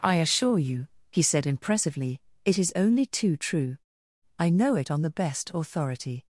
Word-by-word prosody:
"I 185 - +4
assure 210 +9 +3
you," 130 -4 -2 0.2
he 175 - +2
said 150 -1 +4
impressively, 140 - -1 0.2
"it 195 -1 +3
is 180 -3 +2
only 230 +8 +4
too 205 - 0
true. 140 -4 -2 0.6
I 170 0 +3
know 235 +10 +4
it 135 - -2
on 150 +1 -1
the 160 -2 -2
best 165 -5 -3
authority." 135 -6 -5
165 Hz, 170 wpm, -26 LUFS, 135-190 Hz, 0.6 s, I